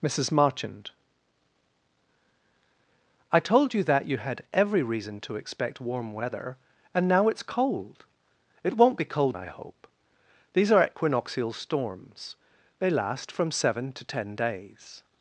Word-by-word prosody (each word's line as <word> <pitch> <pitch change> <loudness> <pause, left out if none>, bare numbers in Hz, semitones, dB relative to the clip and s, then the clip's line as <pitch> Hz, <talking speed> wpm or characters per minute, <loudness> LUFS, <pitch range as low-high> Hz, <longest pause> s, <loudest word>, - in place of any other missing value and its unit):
(Missus 140 -2 0
Marchand.) 140 -9 +1 2.4
I 170 - +8
told 245 - +4
you 200 - +2
that 140 -4 +2
you 135 - -1
had 125 -2 -6
every 205 +1 +3
reason 110 -4 -5
to 105 - -8
expect 120 +4 -6
warm 120 -3 -5
weather 125 +3 -7 0.4
and 180 0 +2
now 185 +3 +5
it's 220 - 0
cold. 255 +3 -3 0.6
It - - -1
won't 240 +2 +7
be 165 - -1
cold 140 -3 0
I 90 -4 -10
hope. 85 - -16 0.7
These 200 +4 +4
are 195 -5 +7
equinoxial 125 -5 -2
storms. 120 - -6 0.4
They 185 - +2
last 140 -5 -2
from 170 -3 -1
seven 125 -2 0
to - - -13
ten 105 -2 -6
days. 105 -4 -6
140 Hz, 140 wpm, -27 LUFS, 115-180 Hz, 2.4 s, I